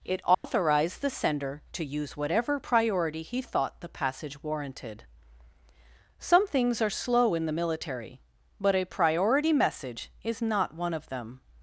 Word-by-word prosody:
It 185 0 -3
authorized 165 -2 +3
the 280 - +1
sender 145 - -2
to 165 - -3
use 150 0 -5
whatever 230 - +1
priority 190 - +1
he 245 +10 -4
thought 230 - -2
the 170 - -10
passage 140 +2 -5
warranted. 140 - -6 1.1
Some 360 +4 +5
things 245 - +1
are 215 -1 +2
slow 240 -3 +2
in 165 -1 -1
the 155 - -2
military, 155 -7 -4 0.4
but 195 -1 +4
a 185 0 +2
priority 195 - +3
message 130 - 0
is 230 +1 -3
not 210 -7 0
one 175 0 -2
of 155 - -7
them. 125 0 -8
170 Hz, 150 wpm, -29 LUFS, 145-225 Hz, 1.1 s, Some